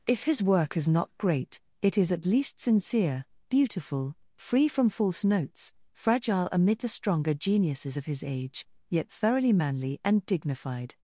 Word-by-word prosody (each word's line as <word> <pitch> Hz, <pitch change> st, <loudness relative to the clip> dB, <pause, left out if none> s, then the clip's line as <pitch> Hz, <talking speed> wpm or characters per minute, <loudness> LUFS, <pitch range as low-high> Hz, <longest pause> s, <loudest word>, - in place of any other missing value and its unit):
If 245 Hz, -3 st, +1 dB
his 310 Hz, -5 st, +1 dB
work 190 Hz, -6 st, +2 dB
is 165 Hz, -2 st, 0 dB
not 165 Hz, +1 st, +2 dB
great, 165 Hz, -10 st, -2 dB, 0.2 s
it 200 Hz, +1 st, +2 dB
is 185 Hz, -3 st, +4 dB
at 175 Hz, -1 st, -2 dB
least 250 Hz, +10 st, +1 dB
sincere, 200 Hz, -, +2 dB, 0.2 s
beautiful, 160 Hz, -, 0 dB, 0.2 s
free 245 Hz, +9 st, +2 dB
from 265 Hz, -6 st, +2 dB
false 200 Hz, -3 st, 0 dB
notes, 200 Hz, -8 st, 0 dB, 0.2 s
fragile 225 Hz, -6 st, +1 dB
amid 190 Hz, +5 st, +3 dB
the 240 Hz, -, -3 dB
stronger 160 Hz, -8 st, +1 dB
geniuses 150 Hz, -6 st, 0 dB
of 140 Hz, -, -5 dB
his 145 Hz, -3 st, -4 dB
age, 130 Hz, -1 st, -5 dB, 0.2 s
yet 165 Hz, -2 st, -2 dB
thoroughly 245 Hz, +2 st, +2 dB
manly 140 Hz, -6 st, 0 dB
and 205 Hz, -1 st, +3 dB
dignified. 135 Hz, -, -4 dB
185 Hz, 155 wpm, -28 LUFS, 145-215 Hz, 0.2 s, is